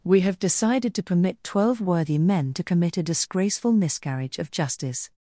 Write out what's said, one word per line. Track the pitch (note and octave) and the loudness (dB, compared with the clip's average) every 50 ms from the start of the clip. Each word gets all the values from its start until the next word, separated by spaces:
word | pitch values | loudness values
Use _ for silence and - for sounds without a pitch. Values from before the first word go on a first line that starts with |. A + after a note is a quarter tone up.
| _ | _
"We | F3 F#3+ G3 | 4 4 4
have | F3+ G3 F#3 _ | 4 2 0 _
decided | G3+ F3 - - A3 A3 B3 C4 A#3+ A#3+ - | -2 -2 0 0 0 2 0 0 0 -2 -4
to | - F3+ | -4 -4
permit | - F3+ F3 F3 F#3 - _ - | 0 2 2 2 2 -2 _ -14
twelve | - - G3+ G3+ A#3 B3+ A3+ | -4 0 2 2 2 0 0
worthy | G#3 F#3 F3 E3 D#3+ D3+ D3+ | 0 0 0 0 0 0 0
men | D3+ D#3+ F#3 G3+ E3+ C#3 C3+ C3 | 2 2 2 2 2 0 -2 -4
to | - E3+ | -6 -2
commit | - F3+ E3+ F3 E3+ - | 0 2 2 2 2 0
a | F#3+ D#3+ | -2 -4
disgraceful | E3 E3 - - - - F#3 F#3+ G3+ - - - A#3+ | -2 -2 -4 -4 -2 -2 0 0 0 -2 -2 0 2
miscarriage | A3+ G#3+ F3+ D3+ - - - C#3+ C3 C3 C3 C3 - - | 2 4 2 0 -2 -4 -6 -6 -4 -4 -6 -6 -6 -8
of | - - | -8 -6
justice. | - - D#3 C3 - - D3 C3 B2+ - - - _ _ _ _ | -4 -4 -2 -2 -4 -6 -6 -6 -6 -8 -12 -12 _ _ _ _